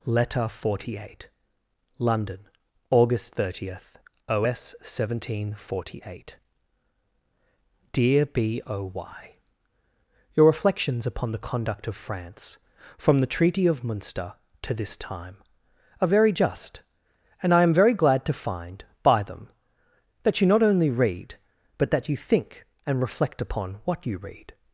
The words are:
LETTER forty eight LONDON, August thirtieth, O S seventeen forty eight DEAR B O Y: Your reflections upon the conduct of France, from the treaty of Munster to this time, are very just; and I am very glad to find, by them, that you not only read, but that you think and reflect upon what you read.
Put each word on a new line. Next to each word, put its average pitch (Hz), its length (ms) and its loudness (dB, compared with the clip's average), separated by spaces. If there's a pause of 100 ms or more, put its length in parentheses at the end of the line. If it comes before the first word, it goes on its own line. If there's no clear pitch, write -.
LETTER 117 400 0
forty - 420 -4
eight - 420 -14 (680)
LONDON, 107 500 -2 (400)
August 120 460 4
thirtieth, 92 640 -6 (280)
O 107 180 0
S 120 380 -4
seventeen 107 720 -4
forty - 420 -8
eight - 420 -16 (1500)
DEAR 135 340 4
B 113 400 -2
O 98 280 -6
Y: - 420 -14 (1000)
Your 156 100 6
reflections 156 600 2
upon 117 280 -4
the 110 40 -6
conduct 110 480 -6
of 107 120 -6
France, - 600 -10 (380)
from 143 220 4
the 131 80 2
treaty 180 400 2
of 143 160 0
Munster 98 520 -8 (260)
to - 120 -6
this 107 220 -6
time, 92 400 -12 (640)
are 185 80 2
very 214 240 4
just; - 500 -4 (640)
and 180 100 4
I 175 80 8
am 170 120 4
very 202 200 6
glad 143 300 2
to 135 100 0
find, 90 520 -8 (180)
by 117 180 6
them, 98 280 -12 (720)
that - 160 2
you 190 80 6
not 214 160 6
only 185 260 4
read, 117 460 -2 (420)
but - 140 0
that 135 160 -2
you 147 80 -2
think - 500 -2 (200)
and 131 160 0
reflect - 400 -4
upon 98 420 -6
what 175 220 -4
you 101 120 -4
read. - 360 -16 (200)